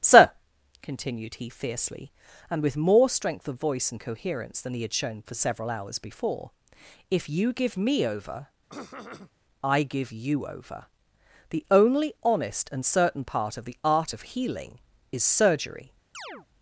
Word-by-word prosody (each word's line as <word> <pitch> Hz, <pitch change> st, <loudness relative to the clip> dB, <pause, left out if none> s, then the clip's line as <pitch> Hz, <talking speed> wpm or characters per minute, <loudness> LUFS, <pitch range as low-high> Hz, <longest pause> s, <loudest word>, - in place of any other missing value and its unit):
Sir, -, -, +12 dB, 0.5 s
continued 120 Hz, -5 st, -8 dB
he, 120 Hz, -2 st, -10 dB
fiercely, 120 Hz, -1 st, -6 dB, 0.4 s
(and 165 Hz, -3 st, -3 dB
with 145 Hz, -2 st, 0 dB
more 195 Hz, +12 st, +7 dB
strength 245 Hz, -, -3 dB
of 135 Hz, -4 st, -7 dB
voice 140 Hz, -6 st, -1 dB
and 115 Hz, -3 st, -11 dB
coherence, 120 Hz, -, -6 dB
than 130 Hz, -, -8 dB
he 120 Hz, -, -5 dB
had 110 Hz, -, -7 dB
shown 115 Hz, -7 st, -2 dB
for 120 Hz, -, -13 dB
several 115 Hz, 0 st, -2 dB
hours 100 Hz, -4 st, -6 dB
before,) -, -, -6 dB, 0.6 s
if 180 Hz, -5 st, -1 dB
you 200 Hz, +11 st, 0 dB
give 250 Hz, -4 st, -2 dB
me 245 Hz, +9 st, +1 dB
over, 105 Hz, -1 st, -6 dB, 1.2 s
I 140 Hz, +2 st, +3 dB
give 135 Hz, -3 st, -5 dB
you 130 Hz, +5 st, -3 dB
over. -, -, -13 dB, 0.6 s
The 160 Hz, -2 st, -4 dB
only 255 Hz, +10 st, +6 dB
honest 230 Hz, -2 st, 0 dB
and 130 Hz, -2 st, -6 dB
certain 175 Hz, -4 st, +2 dB
part 105 Hz, -1 st, -4 dB
of 120 Hz, -, -11 dB
the 125 Hz, 0 st, -13 dB
art 155 Hz, +1 st, +2 dB
of -, -, -12 dB
healing 250 Hz, 0 st, -7 dB, 0.3 s
is -, -, -1 dB
surgery. -, -, +3 dB
140 Hz, 150 wpm, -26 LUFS, 120-185 Hz, 1.2 s, Sir